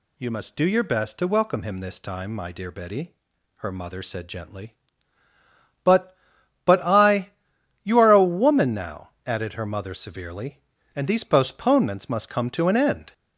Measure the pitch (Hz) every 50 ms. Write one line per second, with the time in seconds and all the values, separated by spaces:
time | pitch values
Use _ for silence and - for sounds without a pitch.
0 | _ _ _ _ 127 120 113 107 98 - _ - 151 185 208 233 220 180 120 110
1 | 107 - - - 175 180 202 220 214 220 - 110 87 107 95 92 92 92 - -
2 | - 101 95 92 92 101 92 90 87 87 87 - 92 90 85 98 90 - 101 123
3 | 170 - _ _ _ _ _ _ _ _ _ _ - 101 92 92 87 87 92 95
4 | 95 - - 90 87 85 - 90 82 73 104 98 101 113 _ _ _ _ _ _
5 | _ _ _ _ _ _ _ _ _ _ _ _ _ _ _ _ _ 175 185 185
6 | 180 - _ _ _ _ _ _ _ _ _ _ _ - 180 180 170 175 190 208
7 | 208 208 208 202 185 - _ _ _ _ _ _ _ _ _ _ _ 196 226 240
8 | 226 220 208 202 190 180 170 180 226 294 302 269 160 127 110 101 90 82 73 76
9 | 78 _ _ _ _ - 117 110 110 104 - - 110 104 104 104 92 95 90 -
10 | - 107 85 92 87 85 85 95 113 143 _ _ _ _ _ _ _ _ _ 143
11 | 139 143 214 226 - _ - 139 131 - - - - 240 277 277 190 107 101 98
12 | - - 120 113 - - - 131 120 120 - - 165 175 202 240 285 285 - 80
13 | 76 - _ _ _ _ _